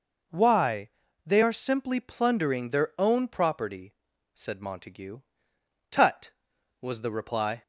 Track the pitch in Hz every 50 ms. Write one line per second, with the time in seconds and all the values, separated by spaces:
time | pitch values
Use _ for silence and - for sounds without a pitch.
0 | _ _ _ _ _ _ - 165 220 240 226 190 151 123 113 104 101 _ _ _
1 | _ _ _ _ _ 156 190 208 226 233 220 - - - 269 277 - 254 254 247
2 | _ - - - 240 240 240 214 160 143 131 123 123 120 127 143 151 - _ -
3 | 190 214 233 254 254 233 - - 175 160 151 - 117 101 101 92 92 98 _ _
4 | _ _ _ _ _ _ _ - - - 107 95 101 98 95 90 - 101 95 101
5 | 95 95 107 135 _ _ _ _ _ _ _ _ _ _ _ _ _ _ - -
6 | 247 170 - - - - _ _ _ _ _ _ _ _ _ _ - 127 127 110
7 | 113 117 107 110 107 - 120 110 107 107 113 113 _